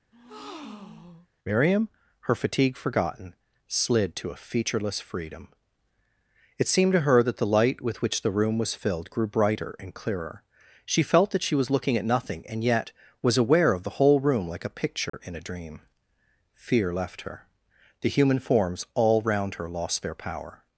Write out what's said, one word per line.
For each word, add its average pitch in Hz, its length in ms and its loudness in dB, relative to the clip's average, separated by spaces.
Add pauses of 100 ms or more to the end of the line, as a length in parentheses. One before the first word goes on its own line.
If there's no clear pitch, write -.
(1500)
Miriam, 165 440 2 (320)
her 123 140 2
fatigue 131 400 0
forgotten, 92 580 -2 (340)
slid 107 480 0
to - 140 -8
a 71 60 -10
featureless 110 640 -4
freedom. 80 500 -10 (1080)
It - 80 2
seemed 185 240 2
to 185 100 4
her 127 220 6
that 120 140 -2
the 117 80 0
light 107 360 4
with 117 200 -4
which - 200 -2
the 107 100 0
room 110 260 0
was 113 180 -2
filled 87 340 -4
grew 113 180 -2
brighter 107 520 0
and 98 160 -12
clearer. 87 480 -6 (420)
She - 160 2
felt 180 300 4
that 185 100 -2
she - 140 -2
was 135 140 2
looking 131 280 2
at 95 80 -2
nothing 113 420 -2
and 110 160 -6
yet 117 280 0 (300)
was 123 160 2
aware 131 360 4
of 90 100 -4
the 98 80 -6
whole 143 280 4
room 131 280 0
like 87 180 -8
a 110 40 -4
picture - 540 -6
in 87 120 -10
a 78 60 -8
dream. 82 400 -10 (720)
Fear 98 400 0
left 90 280 -4
her. - 260 -12 (540)
The 113 80 0
human 135 300 4
forms 98 460 0 (100)
all 110 260 4
round 104 340 0
her 85 140 -8
lost 87 340 -4
their 80 120 -6
power. 80 480 -10 (140)